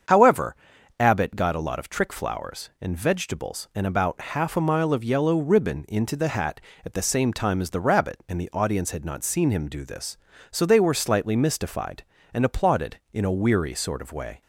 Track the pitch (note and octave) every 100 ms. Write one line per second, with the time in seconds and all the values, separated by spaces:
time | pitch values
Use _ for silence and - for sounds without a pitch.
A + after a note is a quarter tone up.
0 | - F#3+ B3 D3+ B1+ - _ - _ -
1 | A#2+ G2+ F2+ G#2 F2+ E2 D#2+ B1+ - -
2 | G3 - A1 - - - - _ F#2 E2+
3 | C3 F#3 - D#2+ - - - G2+ G2 F#2+
4 | F#2 - - D3 D#3+ F3 D#3 D#3 D#3+ C3+
5 | A2+ C3+ D#3 E3 D3 G#3 G2+ C#2+ C#2+ G#2+
6 | A#2 D3 D#3 A#2+ D2+ - - - - F#2+
7 | - C3+ C3 G#2+ G#2+ F#2+ F2+ F2+ G#2+ G3+
8 | - - - F2 F2 - G#2+ G2+ F2 E2+
9 | D2 C#2+ - - D#3+ F#2+ D2 C#2+ C2+ -
10 | - - _ - - - F3 A3 F3 C#3
11 | - G#2 G#2+ A2 D3+ - F2+ - G1+ -
12 | _ _ _ A#2+ B2+ - F#3+ A#2 C#2 -
13 | _ A2 G2 F#2 A2+ G#2 D2+ - - C#2
14 | D#2 D2+ A#1+ G1+